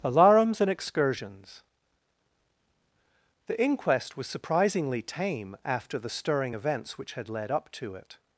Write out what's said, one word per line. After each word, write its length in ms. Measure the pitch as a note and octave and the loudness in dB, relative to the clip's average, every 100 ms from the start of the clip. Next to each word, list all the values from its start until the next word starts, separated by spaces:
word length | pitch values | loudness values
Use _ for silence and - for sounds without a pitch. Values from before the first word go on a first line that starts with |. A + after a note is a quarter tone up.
"Alarums 580 | C3 C3+ F#3+ A3 A3+ A3 | 2 8 10 8 6 2
and 100 | G3 | 0
Excursions" 880 | F#3+ - D#3+ C#3 B2+ G2+ G2+ F#2 - _ _ _ _ _ _ _ _ _ _ _ _ _ _ _ _ _ _ - | 0 -4 0 2 0 -8 -16 -20 -20 _ _ _ _ _ _ _ _ _ _ _ _ _ _ _ _ _ _ -8
The 140 | - | 0
inquest 540 | C4 C#4+ - C3 - | 0 0 2 0 0
was 120 | - B2+ | -10 -10
surprisingly 760 | - - E3 G3+ G3 C#3+ A#2+ | -10 -2 2 2 0 -2 -4
tame 560 | - - G3 C3+ F#2+ G2+ | -6 -6 -4 -4 -8 -10
after 340 | D3 B2 - C3 | -4 -4 -4 -8
the 100 | A2+ | -6
stirring 460 | - - C#3+ C3 | -6 -2 0 -2
events 460 | A2+ C3+ C3+ - - | -4 -4 -4 -6 -12
which 140 | - | -12
had 140 | - A2 | -10 -8
led 220 | A2 G#2+ | -8 -4
up 200 | D3 - | -4 -4
to 220 | - A2+ | -12 -10
it. 240 | F#2 - - _ | -10 -16 -20 _